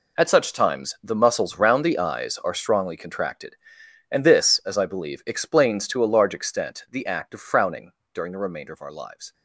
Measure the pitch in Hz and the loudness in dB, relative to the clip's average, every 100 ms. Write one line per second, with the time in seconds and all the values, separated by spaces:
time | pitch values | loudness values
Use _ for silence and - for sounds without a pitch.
0 | _ - 170 180 - - 101 67 69 - | _ -2 4 4 2 0 0 0 -8 -14
1 | 104 110 117 - 90 90 107 131 165 139 | -6 2 4 4 -4 2 4 4 2 -2
2 | 87 60 60 - - - - 104 92 82 | -2 -4 -8 -6 -6 -6 0 0 0 -8
3 | 87 - 78 - - _ _ - - _ | -12 -6 -6 -6 -18 _ _ -20 -20 _
4 | _ 139 143 151 - - - 98 92 95 | _ 2 6 6 6 0 0 -2 -2 -4
5 | 78 69 - - - - 127 104 - 127 | -6 -8 -8 -8 0 2 2 0 -4 -2
6 | 113 110 101 95 - - 71 - - 127 | 2 4 4 0 -6 -6 -8 -10 -12 -10
7 | - 87 - - - 131 95 80 - _ | -6 -6 -8 -18 0 2 2 -2 -14 _
8 | _ - 87 95 98 80 69 80 71 76 | _ -10 -8 -6 -8 -8 -14 -14 -14 -12
9 | 53 50 - _ | -14 -16 -20 _